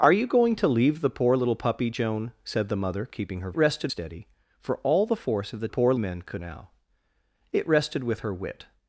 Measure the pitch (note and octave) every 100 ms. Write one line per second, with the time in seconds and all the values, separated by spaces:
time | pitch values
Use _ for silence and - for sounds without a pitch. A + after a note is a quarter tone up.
0 | C#3 G3 B3 B3 A#3 A3 E3+ A#2 C3 D3+
1 | C#3 - B2 B2+ B2 A2+ B2 - A#2+ A#2
2 | A2+ A2 A2+ - - A2+ G2+ G2+ F#2+ F#2
3 | A#2+ - G2+ F#2 F#2 D#3+ D3+ - C#3 -
4 | E2 E2 - _ _ _ - B2 B2+ E3
5 | A3 A3+ - G#2+ G2 G#2+ A2 - B2 C3
6 | G2 F2 - F#2+ E2+ - - _ _ _
7 | _ _ _ _ _ G3 E3+ D3+ - -
8 | A#2+ A2 A2 F2+ F#2 - - _